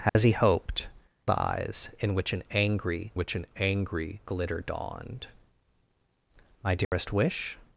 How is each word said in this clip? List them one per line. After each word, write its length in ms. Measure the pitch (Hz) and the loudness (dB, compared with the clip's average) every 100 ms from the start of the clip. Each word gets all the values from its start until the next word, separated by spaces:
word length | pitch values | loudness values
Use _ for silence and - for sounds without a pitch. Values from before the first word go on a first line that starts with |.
As 200 | - 110 | 2 6
he 80 | 117 | 6
hoped, 560 | - 110 87 - - - - _ _ - | 6 4 4 0 -6 -6 -16 _ _ -2
eyes 600 | - 50 50 - - - - | 0 0 -2 -2 -2 -4 -2
in 160 | 104 | 0
which 180 | 95 - | 0 0
an 120 | 95 - | -4 -2
angry 640 | 104 104 104 90 85 104 92 | 2 2 2 0 -4 -4 -4
which 200 | 85 | -4
an 120 | 92 85 - | -4 -8 -2
angry 680 | 98 98 95 82 80 101 | 0 0 -2 -4 -6 -10
glitter 360 | - 90 85 82 | -6 -4 -2 -4
dawned. 680 | - - - - - 127 - - _ _ _ _ _ _ _ _ _ - - _ | -4 -6 -6 -10 -10 -12 -14 -20 _ _ _ _ _ _ _ _ _ -20 -20 _
"My 100 | 98 | -2
dearest 400 | 90 98 90 - | 0 0 0 0
wish? 460 | 101 147 - - - - | 2 2 0 -8 -12 -20